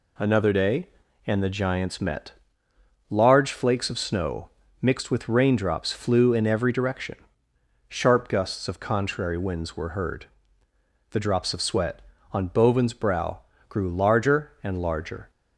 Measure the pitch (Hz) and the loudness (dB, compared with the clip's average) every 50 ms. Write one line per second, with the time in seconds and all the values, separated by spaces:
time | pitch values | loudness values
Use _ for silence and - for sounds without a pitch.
0 | _ _ _ - 104 104 107 110 104 104 98 98 95 98 117 165 180 _ _ _ | _ _ _ -4 0 2 2 4 4 4 2 4 2 2 0 -2 -4 _ _ _
1 | _ _ _ _ _ - 104 98 95 95 92 101 98 92 92 90 92 92 - - | _ _ _ _ _ -2 -2 0 0 -2 -2 -2 -2 0 0 -2 -2 -4 -4 -4
2 | 101 85 73 - - - - _ _ _ _ _ _ _ _ _ _ _ _ _ | -4 -4 -4 -6 -10 -16 -20 _ _ _ _ _ _ _ _ _ _ _ _ _
3 | _ _ 104 107 113 123 131 143 139 - - - - 123 123 123 - - 127 - | _ _ 0 4 6 6 6 6 4 0 -6 -2 0 0 0 0 -2 -8 -8 -8
4 | - - - 95 82 71 60 57 - - _ _ _ _ _ _ - 123 135 - | -6 -4 -2 -2 -2 -2 -4 -6 -12 -16 _ _ _ _ _ _ 0 0 0 0
5 | - - 131 113 - - 113 120 131 135 131 107 98 87 80 - - - - - | -2 -4 -4 -4 -2 0 2 2 4 4 2 2 0 -2 -4 -4 -4 -8 -8 -6
6 | - - 120 120 123 123 117 113 110 110 110 110 123 123 120 131 127 127 135 - | -2 2 4 6 6 4 4 2 2 2 2 2 0 0 0 0 -2 -4 -6 -8
7 | - - - _ - _ _ _ _ _ _ _ _ _ _ _ _ _ - - | -12 -14 -14 _ -20 _ _ _ _ _ _ _ _ _ _ _ _ _ -10 2
8 | - 131 123 120 - - 120 101 92 - - - - - 92 - - - 113 101 | 4 4 4 4 2 0 -2 -2 0 -2 -6 -10 -8 -10 -10 -10 -4 -2 -2 -2
9 | 98 98 - - 95 87 85 85 92 98 90 82 82 - - 85 80 82 80 98 | -2 -4 -4 -4 -4 -2 -2 -2 -2 -4 -4 -4 -6 -8 -6 -8 -8 -6 -4 -4
10 | 90 78 - - - _ _ _ _ _ _ _ _ _ _ _ _ _ _ _ | -4 -4 -6 -8 -14 _ _ _ _ _ _ _ _ _ _ _ _ _ _ _
11 | _ _ - - 98 104 95 92 - - - 90 - - - 98 87 76 - - | _ _ -6 -2 0 2 0 0 0 -4 -6 -6 -6 -2 0 0 -2 -2 -4 -10
12 | - - _ _ _ _ - 101 92 90 - 117 113 123 120 127 123 117 117 _ | -20 -20 _ _ _ _ -4 -4 -4 0 2 4 4 4 4 4 0 0 -2 _
13 | - 104 92 82 82 80 82 - _ _ _ _ _ _ - 107 95 90 87 90 | -2 -2 0 -2 -4 -6 -8 -10 _ _ _ _ _ _ -4 -4 -4 -2 -2 2
14 | 98 104 113 117 110 139 143 151 147 - _ _ - 101 92 90 87 85 80 78 | 4 4 4 4 4 2 0 0 -2 -8 _ _ -6 -6 -4 -2 -2 -2 -2 -4
15 | 80 - 98 101 107 _ _ _ _ _ _ | -6 -8 -12 -14 -14 _ _ _ _ _ _